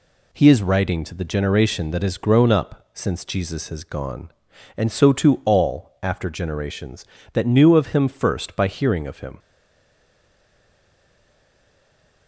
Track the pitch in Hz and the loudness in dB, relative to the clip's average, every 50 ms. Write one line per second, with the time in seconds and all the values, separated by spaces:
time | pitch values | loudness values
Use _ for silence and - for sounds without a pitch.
0 | _ _ _ _ _ _ _ - 147 147 139 113 101 90 95 98 98 85 90 82 | _ _ _ _ _ _ _ 4 6 6 6 6 4 0 0 0 0 0 -2 -6
1 | 78 - 85 87 90 82 - 101 98 98 98 107 110 110 - - 82 78 80 87 | -6 -8 -8 -10 -8 -4 -2 -2 0 0 2 2 2 0 -2 -6 -6 -6 -4 -4
2 | 95 98 87 - - 107 107 117 120 120 110 90 67 - - - _ _ _ - | -4 -4 -6 -4 0 2 4 4 4 4 2 0 0 -4 -14 -20 _ _ _ -8
3 | - 107 90 - - - - 95 87 80 82 76 - - 82 78 - _ - 76 | -6 -6 -6 -6 -8 -8 -6 -6 -6 -6 -8 -10 -10 -10 -12 -14 -12 _ -10 -8
4 | 69 67 60 62 76 82 _ _ _ _ _ - - - - - 113 113 - - | -8 -8 -10 -12 -14 -18 _ _ _ _ _ -20 -20 -18 -6 -4 -4 -4 2 4
5 | 147 143 135 - - 151 131 - - 107 107 95 85 67 64 73 - _ _ _ | 4 4 4 4 4 2 2 2 2 2 2 2 2 0 -4 -8 -14 _ _ _
6 | - 95 90 - - 90 78 - 87 80 76 76 73 71 - - - 65 62 - | -6 -6 -6 -4 -6 -8 -6 -6 -6 -6 -6 -6 -8 -8 -10 -12 -14 -14 -16 -18
7 | - _ _ - - - _ 117 113 120 120 131 147 165 170 160 143 - - 147 | -20 _ _ -20 -20 -6 _ -2 0 2 4 6 6 6 6 4 2 0 -2 0
8 | 139 127 - - - 101 65 - - - - - 101 95 - - 139 131 101 82 | 0 0 -2 -2 -2 -2 -2 -4 -10 -10 -4 -4 -4 -2 -2 -4 -2 -2 -2 -2
9 | 73 69 65 - - 65 - - _ _ _ _ _ _ _ _ _ _ _ _ | -4 -8 -12 -12 -14 -14 -14 -16 _ _ _ _ _ _ _ _ _ _ _ _
10 | _ _ _ _ _ _ _ _ _ _ _ _ _ _ _ _ _ _ _ _ | _ _ _ _ _ _ _ _ _ _ _ _ _ _ _ _ _ _ _ _
11 | _ _ _ _ _ _ _ _ _ _ _ _ _ _ _ _ _ _ _ _ | _ _ _ _ _ _ _ _ _ _ _ _ _ _ _ _ _ _ _ _
12 | _ _ _ _ _ | _ _ _ _ _